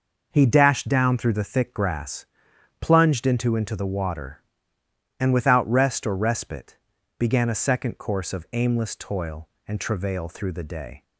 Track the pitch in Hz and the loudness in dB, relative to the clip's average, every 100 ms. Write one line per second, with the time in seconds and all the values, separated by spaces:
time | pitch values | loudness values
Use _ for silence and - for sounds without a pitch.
0 | _ _ _ 147 131 147 143 131 - 135 | _ _ _ 4 4 6 4 2 -2 0
1 | 127 127 120 104 101 131 123 - 98 76 | 2 2 0 0 -2 -2 -2 -2 -2 -2
2 | 71 - - _ _ _ _ _ - 165 | -8 -14 -16 _ _ _ _ _ 4 6
3 | 165 131 131 123 120 113 104 95 98 98 | 6 2 0 0 0 -2 -2 -4 -4 -2
4 | 95 80 67 71 _ _ _ _ _ _ | -4 -4 -10 -14 _ _ _ _ _ _
5 | _ _ 131 127 131 127 90 123 135 - | _ _ 2 2 4 4 4 2 2 0
6 | 113 95 110 117 - 71 - _ _ _ | -4 0 0 -2 -6 -12 -12 _ _ _
7 | _ _ 117 123 117 110 - 127 120 - | _ _ 0 2 0 -2 0 0 -2 -6
8 | - 98 92 92 - 117 123 120 113 - | -4 -4 -4 -8 -6 -2 0 0 -2 -8
9 | - 98 82 78 82 _ - 104 - 101 | -6 -4 -4 -8 -14 _ -8 -6 -4 -4
10 | 98 92 82 - 98 85 78 82 64 69 | -2 -4 -6 -6 -6 -4 -8 -8 -10 -14
11 | _ | _